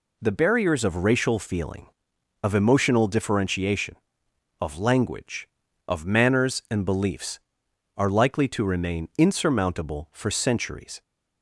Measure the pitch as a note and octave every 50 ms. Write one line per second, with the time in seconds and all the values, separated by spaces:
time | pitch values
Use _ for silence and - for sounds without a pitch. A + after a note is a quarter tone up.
0 | _ _ _ _ A2 G#2+ G2 - D#3 F#3+ A3+ A#3+ G#3+ F3 D#3 B2+ A2+ G2 D#2+ F2+
1 | F2 G#2+ B2 A#2+ - - A#2 G2+ - - F#2 E2+ D2+ C#2+ - - - - _ _
2 | _ _ _ _ _ _ _ _ - G#2 G#2 G#2 G2+ A2+ C3 C#3 - - B2+ A2+
3 | A2+ G2+ F#2 A2 - - G#2 G2+ F#2+ F#2 - G2 F#2 G2 G#2 F#2+ - - - _
4 | _ _ _ _ _ _ _ _ _ _ _ _ F#2 D#2+ D2 E2 G2+ A#2+ B2+ C3
5 | A#2+ E2+ C2 G1+ - - - - - _ _ _ _ _ _ _ _ - F2+ D#2+
6 | D#2 F#2 G#2 A2+ A#2+ B2+ C3 C3 B2+ C3 - - _ _ A#2 G#2 F#2+ F#2+ F#2+ F#2+
7 | G2+ G2 D2 - - - - - _ _ _ _ _ _ _ _ _ _ _ -
8 | G2 G2 G2 G#2 A#2+ C3+ - - C#3+ B2+ - - A2 F#2+ F2+ F2 F2 F2 E2+ E2
9 | E2 - _ - D#3+ G3 F#3+ - - E3 C3+ G#2+ F#2+ F#2 E2+ - E2 D2 D#2 D2
10 | D2+ _ _ - - G#2+ - - - C3 A#2+ G#2+ - - D2+ - - - - -
11 | _ _ _ _ _ _ _ _